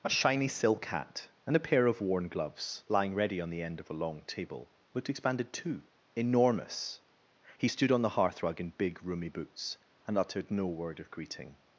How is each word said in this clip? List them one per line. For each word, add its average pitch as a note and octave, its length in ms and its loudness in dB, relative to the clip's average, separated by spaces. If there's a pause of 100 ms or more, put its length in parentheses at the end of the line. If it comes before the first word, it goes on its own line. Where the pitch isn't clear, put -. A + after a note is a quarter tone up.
A - 60 -2
shiny C3+ 380 4
silk A2 380 2
hat - 440 -6 (160)
and D3 100 2
a E3 40 6
pair C3+ 260 4
of A#2 160 2
worn F#2 260 0
gloves - 640 -6
lying G2 240 2
ready G2 260 0
on E2+ 120 -4
the E2+ 100 -4
end E2+ 180 -6
of D#2+ 100 -14
a - 40 -6
long D#2 300 -4
table D2 500 -10 (220)
looked B2+ 140 -4
expanded B2+ 440 -2
too, C#3 300 -6 (320)
enormous. A#2+ 840 2 (580)
He B2 100 2
stood B2+ 240 2
on B2 100 6
the A2+ 80 2
hearthrug F#2 520 0
in F2 100 -4
big, F2+ 320 -2
roomy F2 240 -4
boots, - 500 -8 (300)
and G#2+ 100 0
uttered F#2+ 320 -2
no G2+ 180 0
word E2 340 -6
of - 100 -14
greeting. C#2+ 460 -12 (200)